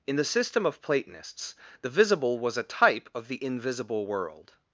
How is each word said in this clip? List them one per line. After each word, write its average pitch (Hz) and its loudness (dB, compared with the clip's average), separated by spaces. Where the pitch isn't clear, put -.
In 139 0
the 147 2
system 233 0
of 147 0
Platonists, - -4
the 127 -6
visible 139 4
was 117 -2
a 117 -4
type - 2
of 117 -8
the 127 -8
invisible 120 -4
world. 85 -6